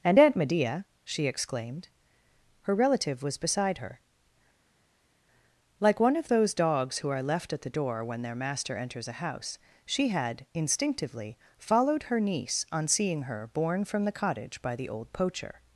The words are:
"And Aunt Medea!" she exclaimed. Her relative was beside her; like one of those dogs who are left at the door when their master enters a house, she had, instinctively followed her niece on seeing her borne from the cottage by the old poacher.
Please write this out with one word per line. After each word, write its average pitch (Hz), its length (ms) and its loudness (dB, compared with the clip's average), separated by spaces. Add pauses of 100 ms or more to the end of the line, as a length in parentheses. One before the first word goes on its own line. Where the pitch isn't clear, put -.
"And 180 160 8
Aunt 294 200 10
Medea!" 156 480 0 (180)
she 151 240 -4
exclaimed. 127 600 -6 (720)
Her 202 120 0
relative 196 480 2
was 143 140 -4
beside 190 440 0
her; 127 200 -12 (1800)
like 208 180 6
one 254 180 6
of 330 120 -4
those 220 240 4
dogs 147 460 2
who 147 100 -4
are 135 140 -2
left 156 280 -2
at 151 120 -4
the 131 80 -6
door 120 340 -2
when 117 160 -6
their 120 140 -6
master 135 420 -4
enters 123 320 -8
a 123 140 -10
house, - 340 -8 (300)
she 277 220 0
had, 123 440 -2
instinctively 143 880 -2 (180)
followed 269 460 2
her 233 180 -2
niece 196 500 -2
on 156 160 -2
seeing 165 360 0
her 113 320 -8
borne 170 300 0
from 208 200 -2
the 208 80 -2
cottage 131 480 -6
by 123 160 -4
the 131 120 -8
old 110 240 -8
poacher. - 480 -4 (160)